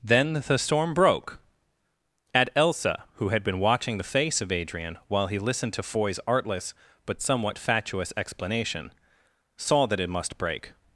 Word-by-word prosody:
Then 125 +7 +5
the 145 -2 +1
storm 155 +5 +1
broke, 185 +4 +4 0.9
at 125 -1 +6
Elsa, 155 +3 +3
who - - -2
had 110 -2 +1
been 100 -2 -1
watching 115 +2 +2
the 95 - -5
face 140 - +2
of 100 -3 -5
Adrian 85 -2 -4
while 100 -1 +1
he 100 +2 -3
listened 120 +1 -2
to - - -4
Foy's 105 -4 -2
artless - - -1 0.3
but - - -6
somewhat 115 -6 0
fatuous 110 -6 -1
explanation, 115 0 -4 0.7
saw 145 -2 +4
that 105 -3 -1
it 90 -1 -1
must 90 -2 -4
break. - - -5
110 Hz, 160 wpm, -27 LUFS, 100-135 Hz, 0.9 s, at